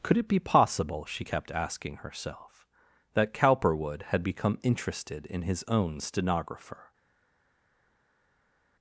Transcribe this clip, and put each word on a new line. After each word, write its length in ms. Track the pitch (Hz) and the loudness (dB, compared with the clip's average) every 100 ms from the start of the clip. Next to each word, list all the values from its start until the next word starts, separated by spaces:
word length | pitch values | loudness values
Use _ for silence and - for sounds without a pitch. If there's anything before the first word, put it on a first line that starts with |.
Could 140 | - 226 | 4 2
it 100 | 226 | 4
be 120 | 196 | -2
possible, 640 | - 151 110 - 76 76 | 4 6 6 2 -2 -4
she 180 | 76 - | -8 -10
kept 300 | - 78 - | -4 -6 -4
asking 460 | 82 80 - 71 73 | -4 -4 -6 -10 -10
herself, 680 | - - 78 - - _ _ _ _ _ _ | -12 -10 -10 -10 -18 _ _ _ _ _ _
that 200 | - 107 | 0 0
Cowperwood 720 | - 135 131 87 78 76 76 | 4 4 6 4 2 -2 -6
had 200 | - 95 | -2 0
become 360 | 90 - 107 - | 0 0 0 2
interested 640 | 127 117 - - - 76 | 0 0 -2 -6 -8 -10
in 160 | 73 90 | -6 -4
his 240 | 87 90 - | -2 -2 2
own 320 | 113 87 76 | 2 2 -2
stenographer? 880 | - 104 90 85 76 - - - - _ _ _ _ _ _ _ _ _ _ _ _ _ _ _ _ _ _ _ | -4 -2 0 0 -2 -12 -12 -18 -18 _ _ _ _ _ _ _ _ _ _ _ _ _ _ _ _ _ _ _